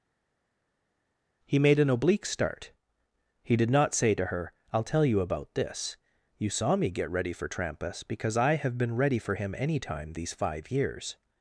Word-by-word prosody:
He 140 - +2
made 145 +1 +7
an 150 -2 +5
oblique 145 - +3
start. - - -3 0.7
He 120 - +2
did 115 0 +2
not 145 +2 +4
say 110 -4 +4
to 95 -1 -2
her: 90 -2 -5 0.2
"I'll 110 0 +1
tell 155 +5 +3
you 110 -8 +3
about 90 - -4
this. - - -3 0.4
You 105 0 -2
saw 185 - +2
me 190 - 0
get 90 - -4
ready 90 0 -2
for - - -7
Trampas - - -6
because 110 0 -4
I 125 +6 +5
have 135 -6 -2
been 120 -2 -1
ready 130 -1 +3
for 100 -2 -3
him 100 -1 -5
any 145 +2 -1
time 80 -4 -8
these 85 +1 -6
five 80 -6 -5
years." 135 +2 -2
115 Hz, 185 wpm, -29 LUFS, 95-140 Hz, 0.7 s, made